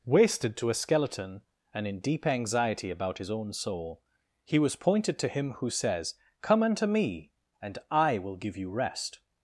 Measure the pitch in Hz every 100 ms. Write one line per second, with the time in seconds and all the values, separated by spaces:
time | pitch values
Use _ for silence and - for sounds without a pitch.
0 | 120 156 220 - 117 110 120 110 - 156
1 | 143 - 95 95 _ _ _ 107 104 98
2 | 127 151 160 127 110 120 117 104 95 87
3 | 95 - 95 110 104 98 - 90 82 80
4 | _ _ _ _ - 151 143 - - 208
5 | 202 156 131 143 143 127 120 - 120 87
6 | 82 - _ _ - 220 226 208 208 214
7 | 156 82 - _ _ _ 104 92 _ 156
8 | 160 107 95 92 107 95 92 107 117 -
9 | - - _ _